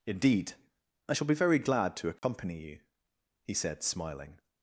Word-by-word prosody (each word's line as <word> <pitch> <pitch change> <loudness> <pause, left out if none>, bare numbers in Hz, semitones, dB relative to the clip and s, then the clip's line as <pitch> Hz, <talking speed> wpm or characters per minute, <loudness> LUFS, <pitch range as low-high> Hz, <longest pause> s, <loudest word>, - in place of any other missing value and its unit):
"Indeed, 105 -1 +3 0.5
I - - +1
shall 150 - +1
be 150 - +5
very 165 -1 +5
glad 125 -10 +1
to 85 - -3
accompany 90 -3 -5
you," 75 -1 -14 0.6
he - - -7
said, - - -2
smiling. 75 -3 -4
95 Hz, 155 wpm, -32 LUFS, 80-135 Hz, 0.6 s, be